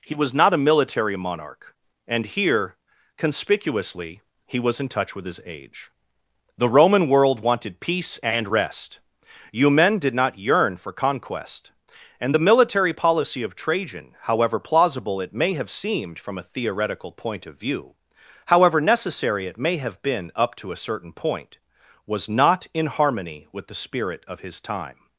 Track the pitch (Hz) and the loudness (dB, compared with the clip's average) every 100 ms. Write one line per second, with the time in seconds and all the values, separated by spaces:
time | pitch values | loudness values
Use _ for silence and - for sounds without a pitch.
0 | - 147 139 135 180 170 143 156 135 - | -8 -2 0 4 4 6 4 4 4 0
1 | 107 98 90 85 76 67 - _ _ _ | -2 -2 -6 -8 -10 -18 -20 _ _ _
2 | - 117 107 - 190 113 92 _ _ _ | -6 -6 -4 -4 0 0 -2 _ _ _
3 | _ - 156 143 - 208 165 110 92 90 | _ -4 -4 -2 0 0 0 -4 -6 -10
4 | 85 92 _ _ _ 123 120 117 135 107 | -12 -12 _ _ _ -2 -2 -2 -4 -4
5 | 98 101 90 85 90 78 65 - - _ | -4 -6 -10 -12 -14 -16 -18 -20 -20 _
6 | _ _ _ _ _ - 120 127 175 202 | _ _ _ _ _ -2 4 8 8 6
7 | 156 139 139 120 113 120 107 87 - 180 | 4 4 4 2 0 -2 -4 -8 -6 -4
8 | 170 - 117 117 101 107 82 - - - | -4 -6 -4 -4 0 0 0 -6 -12 -16
9 | _ _ _ - - 110 143 143 180 214 | _ _ _ -20 -12 2 4 6 4 4
10 | 143 120 131 101 104 170 123 87 101 - | 0 0 -2 -2 0 2 2 -2 -12 -2
11 | 135 139 - 82 - - - _ _ - | -2 -2 -6 -10 -8 -16 -20 _ _ -20
12 | - _ 127 151 170 240 240 202 180 156 | -20 _ 0 2 6 6 4 2 -2 0
13 | 165 165 135 127 110 - - 180 175 87 | 0 2 -2 -4 -8 -6 -4 -4 -4 -12
14 | 64 _ - 113 117 110 - 160 175 131 | -16 _ -2 2 2 0 2 4 4 0
15 | 104 98 92 107 175 160 123 - 208 196 | -4 -4 -4 -2 -2 -2 -6 -6 -4 -4
16 | 87 80 - 95 - 131 117 98 107 95 | -6 -10 -10 -10 -8 -6 -4 -2 -4 -4
17 | 87 - 117 104 - 71 117 120 65 _ | -10 -8 -8 -8 -12 -10 -6 -6 -8 _
18 | _ _ - - - 175 180 156 160 233 | _ _ -20 -20 2 6 6 4 4 2
19 | 165 - 123 101 92 85 147 175 127 - | 0 -2 -2 -2 -4 -4 -4 -2 -6 -4
20 | 139 113 85 - 120 - 98 85 - 110 | -4 -4 -4 -2 -2 -2 -10 -8 -6 -8
21 | 85 - 160 95 62 - _ _ _ _ | -8 -6 -4 -4 -8 -20 _ _ _ _
22 | - 107 - 110 147 180 - 160 156 - | -6 -6 -2 4 4 4 -2 -4 -4 2
23 | 147 117 85 76 76 98 - 98 - 131 | 2 0 -8 -12 _ -12 -10 -12 -8 -6
24 | 98 80 - 90 95 - - 101 73 64 | -6 -6 -12 -12 -10 -12 -8 -8 -8 -14
25 | _ | _